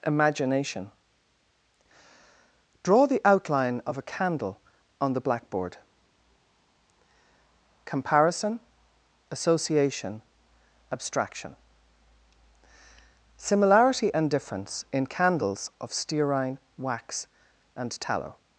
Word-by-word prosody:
Imagination. 140 -8 +1 1.9
Draw 220 +10 +7
the 280 -2 +1
outline 140 -11 +3
of 150 -3 -5
a - - -7
candle 160 - -3 0.4
on 140 -1 +1
the 130 - -2
blackboard. 95 -7 -4 2.1
Comparison, 165 - +2 0.7
association, 145 - 0 0.7
abstraction. - - -5 1.8
Similarity 210 +4 +5
and 155 -1 +1
difference 100 -9 -4
in 135 -1 -1
candles 155 - 0
of - - -10
stearine, 140 -3 -1 0.2
wax, 125 -3 -5 0.5
and - - -7
tallow. - - -5
145 Hz, 75 wpm, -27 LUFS, 130-180 Hz, 2.1 s, Draw